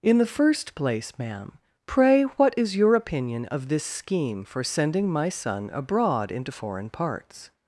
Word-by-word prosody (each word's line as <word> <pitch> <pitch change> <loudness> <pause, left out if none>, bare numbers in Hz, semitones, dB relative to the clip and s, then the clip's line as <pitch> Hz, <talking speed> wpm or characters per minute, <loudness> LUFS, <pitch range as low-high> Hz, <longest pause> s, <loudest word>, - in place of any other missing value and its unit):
In 225 +3 +6
the 235 - +5
first 295 +6 +1
place, 120 -7 -4
ma'am, 110 +2 -9 0.3
pray 265 +1 +6
what 270 -1 +3
is 225 -5 0
your 210 +3 +6
opinion 125 - -3
of 135 0 -6
this 155 +1 -1
scheme 135 - -4
for 130 +6 -6
sending 160 +9 0
my 160 -1 0
son 100 - -5
abroad 140 - 0
into 130 +5 -6
foreign 105 -5 -8
parts? 165 +8 -7
150 Hz, 165 wpm, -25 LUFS, -, 0.3 s, In